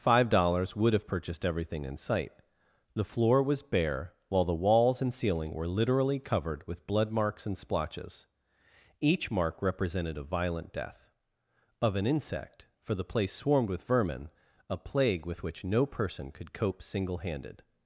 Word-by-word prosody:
Five 120 -1 +6
dollars 90 -1 +4
would 110 +2 +4
have 105 -1 +2
purchased 85 -1 -5
everything 85 -3 -3
in 70 +1 -7
sight. - - -2 0.6
The 105 -2 0
floor 120 +6 +4
was 140 0 0
bare, 85 - -1 0.2
while 95 -2 +3
the 85 -1 -1
walls 115 +5 +6
and 125 -2 0
ceiling 85 -11 -1
were 80 +1 -4
literally 130 +8 +2
covered 85 - -3
with 85 +1 -10
blood 110 +2 +2
marks 105 -1 -1
and 100 -3 -3
splotches. - - -5 0.7
Each 160 +4 +3
mark 90 -7 -1
represented 90 -4 -1
a 75 - -6
violent 85 +2 -3
death, - - -9 0.7
of 110 -4 +3
an 100 +2 0
insect, 150 0 -2
for - - -3
the - - -5
place 95 - -1
swarmed 140 -6 +3
with 90 -2 -4
vermin, 85 - 0 0.4
a - - -2
plague 110 - +1
with 85 0 -7
which 80 0 -7
no 110 +8 +3
person 95 - -5
could - - -14
cope - - -2
single 90 -2 -3
handed. 80 -9 -8
95 Hz, 170 wpm, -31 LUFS, 85-115 Hz, 0.7 s, Five